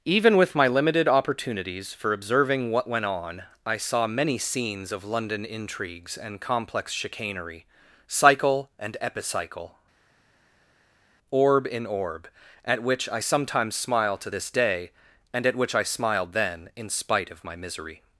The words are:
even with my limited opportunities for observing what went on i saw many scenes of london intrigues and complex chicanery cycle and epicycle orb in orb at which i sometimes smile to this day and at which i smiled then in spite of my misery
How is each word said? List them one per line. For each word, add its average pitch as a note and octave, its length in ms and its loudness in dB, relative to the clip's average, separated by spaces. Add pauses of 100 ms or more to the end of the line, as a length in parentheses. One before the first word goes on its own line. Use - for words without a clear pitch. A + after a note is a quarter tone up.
even G#3+ 300 6
with F#3 200 4
my C#3 120 6
limited D3+ 400 4
opportunities G#2 840 0
for - 180 -2
observing B2 600 2
what A#2 160 0
went A#2 180 -2
on F2+ 380 -6 (240)
i A2 100 -2
saw A#2 300 0
many B2+ 320 0
scenes G#2 520 -4
of G2 140 -6
london G#2+ 400 -4
intrigues G2 720 -10
and G#2 240 -12
complex A#2 500 -4
chicanery F#2 760 -8 (400)
cycle C#3 720 4
and G#2+ 240 -10
epicycle F2+ 760 -6 (1500)
orb C3+ 380 4
in A#2 180 -6
orb F2+ 400 -4 (380)
at A#2 180 0
which B2+ 260 0
i A2 120 -4
sometimes B2+ 580 0
smile G#2+ 420 0
to - 120 -10
this F#2+ 240 -6
day F#2+ 400 0 (420)
and A#2+ 140 2
at B2 80 2
which B2 180 0
i A2 80 4
smiled G2+ 500 -2
then F2 440 -2
in A2 120 -10
spite G2 440 -2
of E2 120 -18
my E2 120 -10
misery E2 460 -10 (180)